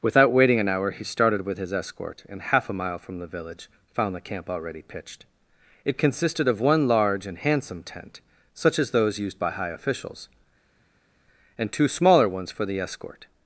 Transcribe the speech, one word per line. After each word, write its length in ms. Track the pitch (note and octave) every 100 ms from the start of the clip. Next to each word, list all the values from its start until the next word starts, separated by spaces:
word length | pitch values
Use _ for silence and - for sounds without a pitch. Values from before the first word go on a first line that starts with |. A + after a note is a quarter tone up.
Without 300 | A2+ C3+ C3+
waiting 280 | B2+ C3 A#2
an 100 | G2+
hour 220 | F#2+ G2
he 120 | -
started 420 | G#2 - A2+ G#2
with 140 | F#2+ F#2
his 120 | F#2
escort 520 | F#2+ E2 - E2+ E2 -
and, 140 | G2
half 280 | - C3 -
a 100 | F#2+
mile 180 | F#2 F2
from 220 | - F2+
the 80 | F2
village, 420 | F2 E2 F2 - _ _
found 220 | - G#2+
the 60 | F2+
camp 280 | - G2 E2+
already 320 | F2 E2 D#2+
pitched. 440 | - E2+ - - - _ _ _ _ _
It 140 | - C3+
consisted 480 | D3 - E3 - C3
of 120 | G#2
one 280 | B2+ D#3 C3
large 400 | A2+ G#2 G2 F#2+
and 100 | F2+
handsome 460 | D3 D3+ - F2
tent, 380 | - - - - _ _ _
such 260 | - D#3+ D#3
as 120 | B2+
those 280 | A#2+ G#2+ G2+
used 180 | G2+ -
by 140 | E2+
high 180 | F#2+ F2
officials, 600 | E2 - B2 - - - _ _ _ _ _ _ _ _ _ _ _ _ -
and 140 | G#2+
two 160 | - D3
smaller 400 | - F#3 F3 G#2+
ones 240 | F#2 F2+
for 140 | - G2+
the 140 | F#2+
escort. 480 | F2+ - - - - _